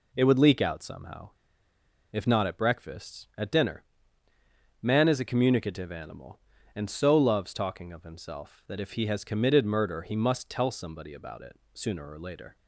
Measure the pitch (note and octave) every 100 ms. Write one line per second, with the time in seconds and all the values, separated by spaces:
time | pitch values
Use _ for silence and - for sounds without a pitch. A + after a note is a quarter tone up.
0 | _ - C3 C3 D3 C3+ F2+ D#2 - F#2
1 | - D#2+ E2 _ _ _ _ _ _ _
2 | _ A2 A#2 A#2 F#2+ - A2+ A#2+ - D2+
3 | - - - - G#2+ D#3+ A#2 D#2 _ _
4 | _ _ _ _ _ _ _ _ A#2 C#3
5 | D#3+ C#3 B2 B2 B2 B2 G#2 F2+ F2+ E2+
6 | D#2 D#2+ C2 - _ _ _ - G2+ -
7 | C#3+ D#3 C3 G#2 F#2 - F#2+ - F2 E2+
8 | E2+ D#2+ - D2 D#2+ _ - G2 G2+ -
9 | G#2+ G#2 - G#2+ B2 D3 G#2+ G#2+ G#2 E2
10 | - G#2+ A#2+ B2+ - - C3 - E2+ D#2+
11 | D2+ C#2+ B1 A1+ A#1+ - _ - A2+ F2+
12 | D2 D#2 F2 D#2+ A#1 _